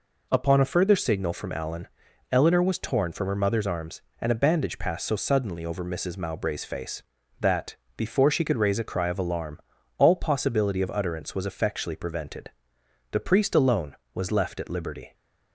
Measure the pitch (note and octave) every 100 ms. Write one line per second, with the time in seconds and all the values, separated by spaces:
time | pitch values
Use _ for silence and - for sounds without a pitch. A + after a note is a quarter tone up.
0 | _ _ _ B2+ C#3 C#3 C3+ F3 F#3+ G3+
1 | - G2 F2+ E2+ F#2 E2 D#2+ E2 E2+ _
2 | _ _ _ B2+ D#3 F3 F3+ F3+ - A#2
3 | F2 - G2 G2+ G2+ A2+ G2+ E2+ D#2+ -
4 | _ _ A#2 A#2 D3 E3 G2+ - F#2+ E2
5 | - G#2+ - C#3 A#2+ E2+ E2 E2 F2 F2
6 | F2+ F2 E2+ D#2 E2 D2+ - C#2 C2 -
7 | _ _ _ _ G2 F2+ - - _ -
8 | A2 - C#3+ - D#3 B2+ G#2 G2+ - F2
9 | F2 F#2+ F2+ E2+ D#2+ D2 _ _ _ -
10 | C#3+ F3+ - C#3 C3 A2+ G#2 F#2 F#2 F#2
11 | F#2 E2 D2+ F#2+ F#2 - G#2+ - - D#2+
12 | E2+ D#2+ D2 D#2 - _ _ _ _ _
13 | _ G#2+ - G3+ G3+ D#3+ C3 G2+ D2+ -
14 | _ - F#2 G#2 F2+ - - F2 D#2+ C2+
15 | B1 _ _ _ _